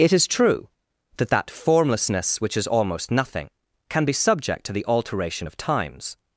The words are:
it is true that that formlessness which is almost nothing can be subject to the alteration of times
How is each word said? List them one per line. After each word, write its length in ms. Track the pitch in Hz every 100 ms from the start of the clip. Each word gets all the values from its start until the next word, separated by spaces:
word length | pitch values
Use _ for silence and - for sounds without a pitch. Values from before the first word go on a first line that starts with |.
it 100 | 165
is 140 | 180
true 420 | - - 240 - - _ _ _ _ -
that 120 | -
that 220 | 110 -
formlessness 880 | - - 165 151 113 - 95 - -
which 160 | 107 110
is 80 |
almost 460 | 98 117 101 85 -
nothing 360 | 123 131 85 71 _ _ _ _
can 160 | 160
be 100 | 147
subject 520 | 135 - 196 - 85
to 80 | -
the 100 | 101 -
alteration 600 | 120 - 98 85 -
of 140 | 80 -
times 600 | - 143 78 64 - - _